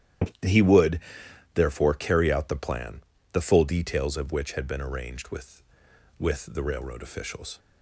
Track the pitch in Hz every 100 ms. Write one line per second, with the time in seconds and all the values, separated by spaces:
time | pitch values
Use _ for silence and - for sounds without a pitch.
0 | _ _ - _ 95 107 95 95 80 82
1 | - - - - _ - 78 - 76 71
2 | - 82 82 71 71 69 - 62 60 -
3 | _ _ _ 104 - 87 76 87 82 76
4 | 69 73 71 73 69 - 67 69 67 65
5 | 62 62 - 67 - - _ _ _ _
6 | _ _ 82 71 - - 69 64 64 60
7 | 62 - - - - - _ _